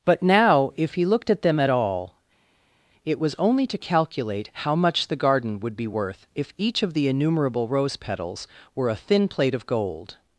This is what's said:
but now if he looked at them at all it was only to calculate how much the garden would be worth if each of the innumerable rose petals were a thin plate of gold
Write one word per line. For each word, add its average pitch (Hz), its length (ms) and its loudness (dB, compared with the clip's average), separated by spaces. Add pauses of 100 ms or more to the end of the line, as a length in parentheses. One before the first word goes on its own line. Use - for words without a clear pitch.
but 175 200 4
now 185 540 4
if 160 180 -2
he 175 100 2
looked 214 240 0
at 214 140 0
them 156 160 2
at 139 100 2
all 98 540 -2 (840)
it 151 160 -2
was 151 160 -2
only 247 320 2
to 208 100 -6
calculate 120 760 -2
how - 200 -4
much 170 360 2
the 156 80 -4
garden 127 420 0
would 110 160 -6
be 113 100 -6
worth 101 480 -4
if - 240 -6
each 220 240 -2
of 180 120 -2
the 147 160 0
innumerable 135 580 0
rose 135 300 -2
petals 92 500 -8 (260)
were 127 160 -2
a 110 60 0
thin 202 320 2
plate 135 280 0
of 120 120 -8
gold 98 500 -4 (220)